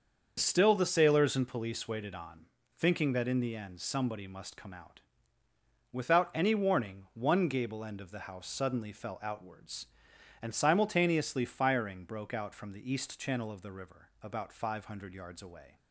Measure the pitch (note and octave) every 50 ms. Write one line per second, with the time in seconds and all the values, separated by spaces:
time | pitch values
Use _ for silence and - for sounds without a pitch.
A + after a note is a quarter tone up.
0 | _ _ _ _ _ _ _ - - - - F3 G3 A3 G#3+ F3+ F3+ - - E3
1 | D#3 D3+ D3 D3 D3 C3+ - C3+ C3 - - A#2+ A2+ A#2 A2+ - - - A2 A2
2 | G2+ G#2 F#2 F2+ E2+ E2 E2 D#2+ - _ _ _ _ _ _ - - F3 F3 -
3 | D#3 C#3+ B2 B2 A#2+ B2 B2+ B2+ A#2+ A#2+ A2+ A2 G2+ F#2 F2+ F2 - - - C3+
4 | C3 A#2+ A2 G2+ G2 F#2+ F#2+ F#2+ F#2+ - - - - G2 F#2 F2 E2 - _ -
5 | _ _ _ _ _ _ _ _ _ _ _ _ _ _ _ _ _ _ - B2
6 | B2 - E3 F3 F#3+ - - D#3+ E3+ G#3+ A3 G#3 G3 F#3+ F#3+ D3 A2 G2 F#2+ G2
7 | F#2+ - _ A2+ A#2 C#3 E3+ G3 F#3 D3 B2+ C3 A#2+ A2 A2 G#2+ A2 G#2+ G#2 G2
8 | G2+ F2+ G#2 G2+ - - F#2 F#2 - - - - C3+ C3+ B2+ A#2+ A2 G#2 G#2 -
9 | - A2 F#2+ - G#2+ G#2+ G#2+ G2+ F#2 F#2 E2+ - - - - - - _ _ _
10 | _ - - - - - - - - A#2 - - - D3 E3+ G3+ G#3+ G#3 - F3
11 | F3 F3 E3+ D#3 - - - C3+ A#2+ - - - C3 C3+ C3 B2 A2 G2+ F#2 F#2
12 | F2+ - A2+ G#2+ G#2+ - - A2+ G#2 G2 - - G#2 G#2 G2 G2+ - B2 C3+ B2+
13 | - - - - - C#3+ C3+ A#2+ A2+ G#2+ G#2+ F#2 F2 G#2 F#2+ F#2+ F#2 - - -
14 | - _ _ _ - G#2 A#2 A2+ G2+ - - - - A2 G#2+ G#2+ - - G#2+ G2
15 | G2 F#2+ F2+ F#2+ F2+ F2 E2+ - G#2 F2+ E2+ D#2+ C#2 B1+ _ _ _ _